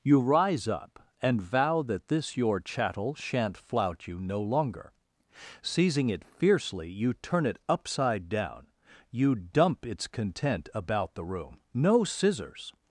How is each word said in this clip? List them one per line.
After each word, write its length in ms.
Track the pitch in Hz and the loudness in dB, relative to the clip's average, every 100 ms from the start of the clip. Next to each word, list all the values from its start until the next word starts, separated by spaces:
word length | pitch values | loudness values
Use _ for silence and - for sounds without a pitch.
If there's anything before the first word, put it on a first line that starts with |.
You 160 | 139 143 | 6 4
rise 480 | 123 151 196 151 110 | 6 4 4 0 -2
up 320 | 92 - - _ _ | -4 -6 -20 _ _
and 200 | 127 120 | 0 0
vow 420 | 90 131 147 165 | 0 0 2 0
that 240 | 127 92 _ | 0 -4 _
this 280 | 156 - | -2 -2
your 240 | - 117 98 | 0 2 0
chattel 540 | - - 104 101 113 | -2 -2 -2 -2 -6
shan't 420 | 143 - 131 107 87 | -6 -4 -2 -2 -4
flout 500 | - 120 95 82 - | -4 0 0 -4 -10
you 120 | 87 | -8
no 220 | 92 104 | -4 -4
longer. 520 | 104 135 143 92 - _ _ _ _ - - - | 0 0 -2 -6 -14 _ _ _ _ -20 -20 -12
Seizing 480 | - - 180 143 131 | -4 2 2 4 0
it 140 | 95 | -2
fiercely, 640 | - - 175 202 - 92 82 | -6 0 4 4 0 -8 -8
you 240 | 98 120 | -2 0
turn 320 | 120 - 175 | 0 -2 0
it 140 | 139 92 - | 0 -2 -2
upside 580 | 170 - - 131 107 85 | -2 -2 -2 0 0 -2
down 400 | 107 90 57 - _ _ - _ | -4 -4 -8 -20 _ _ -20 _
you 240 | 117 139 | 0 2
dump 500 | 120 87 147 180 131 | 2 0 2 4 2
its 220 | 120 101 - | -6 -8 -8
content 600 | - 104 - 143 101 - | -4 -4 -2 -2 -2 -4
about 420 | 110 85 107 92 | -8 -2 -2 -2
the 100 | - | -6
room. 340 | 85 92 73 - _ | -6 -6 -8 -16 _
No 320 | 120 165 233 | 0 4 4
scissors! 680 | 202 - 196 151 82 - - _ _ | 2 2 0 0 -8 -12 -18 _ _